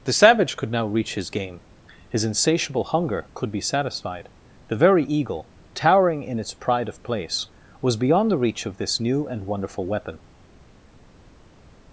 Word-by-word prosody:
The - - 0
savage 215 -2 +7
could - - -5
now 115 -2 -1
reach 110 +1 -2
his 95 -4 -5
game 95 -4 -7 0.5
his 115 -2 0
insatiable 145 +6 +1
hunger 160 0 -2
could 125 -4 -6
be 105 -2 -5
satisfied; 130 -11 -3 0.4
the - - -3
very 175 -1 +6
eagle, 145 - -4 0.2
"towering 180 -6 +4
in 120 -3 -5
its 105 - -8
pride 120 -2 -1
of - - -12
place," 105 -9 -3 0.4
was 125 -3 +2
beyond 170 - +3
the 185 - +3
reach 115 -3 -1
of 100 -3 -8
this - - -1
new 135 +6 -1
and 110 -6 -8
wonderful 100 -2 -5
weapon. 105 +1 -6
120 Hz, 160 wpm, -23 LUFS, 105-150 Hz, 0.5 s, savage